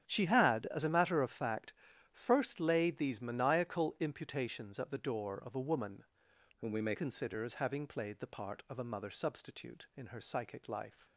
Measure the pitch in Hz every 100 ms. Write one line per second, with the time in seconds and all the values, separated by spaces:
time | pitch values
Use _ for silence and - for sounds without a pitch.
0 | - - 170 240 156 110 - - 156 170
1 | 170 165 127 - 123 110 - _ - -
2 | _ - - 269 254 - 160 165 170 139
3 | 143 110 120 120 127 165 175 - 156 -
4 | 156 - 151 147 120 - 107 101 135 139
5 | 139 110 101 98 - 131 135 156 104 98
6 | - _ _ _ _ _ 113 110 110 104
7 | 147 - 117 110 117 - 131 143 147 -
8 | 104 104 - - 101 107 - 123 120 107
9 | 101 - - - - - 117 113 - -
10 | 110 117 - 131 120 117 - 107 107 _
11 | _